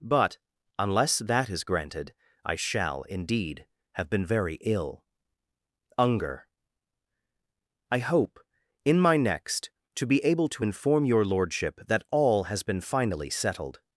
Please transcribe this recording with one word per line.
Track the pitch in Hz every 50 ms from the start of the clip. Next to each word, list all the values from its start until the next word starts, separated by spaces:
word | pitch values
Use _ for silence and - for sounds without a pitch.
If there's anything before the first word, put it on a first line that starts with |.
But, | - 113 143 139 110 90 - _ _ _ _ _ _ _ _ -
unless | 101 101 98 107 135 165 - -
that | 117 104 117 127 131 110
is | 95 80 -
granted, | - 92 82 76 76 - 78 73 - _ _ _ _ _ _ _
I | - 85
shall, | 82 - - - 110 92 78 69 69 67
indeed, | - 98 92 90 82 117 117 95 78 71 - - _ _ _ _ _ _
have | - 90 -
been | 110 98 92
very | 82 113 110 95 82 80 -
ill | - 110 110 98 80 69 - - _ _ _ _ _ _ _ _ _ _ _ _ _ _ _ _ _ _ _
unger! | - 123 123 120 104 85 71 67 - - _ _ _ _ _ _ _ _ _ _ _ _ _ _ _ _ _ _ _ _ _ _ _ _ _ _ _ _ _
I | 123 123
hope, | 120 127 170 165 110 - _ - _ _ _ _ _ _ _ _ _
in | 143 160 180
my | 180 170 160
next, | 151 131 107 82 73 _ - - - - - _ _ _ _ _
to | - 135
be | 120 135 139 -
able | 147 170 165 165
to | 147 - -
inform | 117 107 95 - - 139 147 151 147
your | 127 117 110 104
Lordship | 98 95 95 92 85 - - 90 78 - - - -
that | 110 110 - _
all | - 147 147 127 110 101 92
has | - 107 101
been | - - 95 92
finally | - - - 131 127 110 87 76 73 67
settled. | - - - 104 90 - 78 67 65 - _ _ _